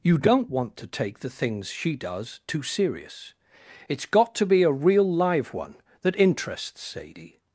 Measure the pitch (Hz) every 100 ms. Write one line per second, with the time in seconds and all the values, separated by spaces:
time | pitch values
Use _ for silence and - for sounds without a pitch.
0 | 175 165 202 262 247 131 120 - - -
1 | 104 107 - - 123 104 101 - 170 135
2 | 90 90 127 - - 151 131 - 185 82
3 | 76 - - _ _ _ - - - 139
4 | - 208 226 - 190 190 170 135 160 196
5 | 196 170 180 170 113 95 69 - _ _
6 | 185 185 190 151 - 92 - - - -
7 | 78 82 117 _ _